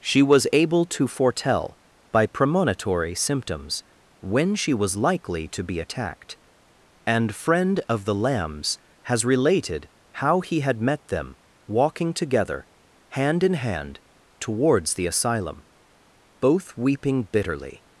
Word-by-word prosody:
She 135 - +5
was 140 -2 +6
able 170 +3 +4
to 145 -5 -1
foretell, 125 0 0 0.3
by 110 -1 +5
premonitory 110 - 0
symptoms, 90 - -2 0.4
when 140 - +1
she 210 - +1
was 100 -4 0
likely 100 - -1
to - - -6
be - - -6
attacked; - - -8 0.7
and 115 -2 +1
friend 180 - +2
of 115 -4 -2
the 105 -1 0
Lambs 90 - -1 0.2
has 120 -2 +1
related 130 +7 +1 0.2
how 160 +7 +2
he 165 -3 -2
had 130 -5 -1
met 140 +4 -1
them 65 -4 -6 0.3
walking 155 +9 +1
together, 135 -8 -1 0.5
hand 150 +7 0
in 190 0 +4
hand, 95 - -5 0.4
towards 110 - +2
the 90 - -3
asylum, 90 - -1 0.7
both 155 +9 +2
weeping 135 +1 0
bitterly. 100 0 -4
130 Hz, 125 wpm, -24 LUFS, 100-150 Hz, 0.7 s, was